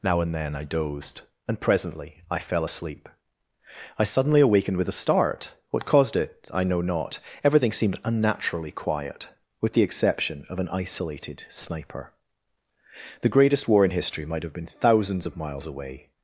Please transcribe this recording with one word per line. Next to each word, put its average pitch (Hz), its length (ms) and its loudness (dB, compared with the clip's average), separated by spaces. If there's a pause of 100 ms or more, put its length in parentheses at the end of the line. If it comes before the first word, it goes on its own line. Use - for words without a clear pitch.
Now 90 160 2
and 85 140 -2
then 76 220 -4
I 71 80 -8
dozed, 73 580 -6 (260)
and 113 120 -4
presently 80 680 -2
I 85 100 -2
fell 82 260 -2
asleep. 78 440 -4 (880)
I 107 60 2
suddenly 143 360 4
awakened 101 380 4
with 90 100 0
a 98 100 0
start. - 580 0 (140)
What - 160 -2
caused 135 300 4
it - 380 -4
I 92 100 0
know 90 160 0
not; 87 400 -4 (240)
everything 135 300 4
seemed 98 320 0
unnaturally 107 680 -2
quiet; 73 560 -6 (320)
with 113 140 -2
the 113 80 6
exception 87 680 0
of 92 100 -6
an 90 120 -4
isolated 82 760 -4
sniper, - 680 -4 (1080)
the 107 120 2
greatest 139 340 4
war 104 160 6
in 92 60 4
history 85 340 -2
might 80 200 -4
have 80 100 -10
been 82 140 -8
thousands 101 600 2
of 85 120 -6
miles 73 280 -8
away. 69 440 -10 (140)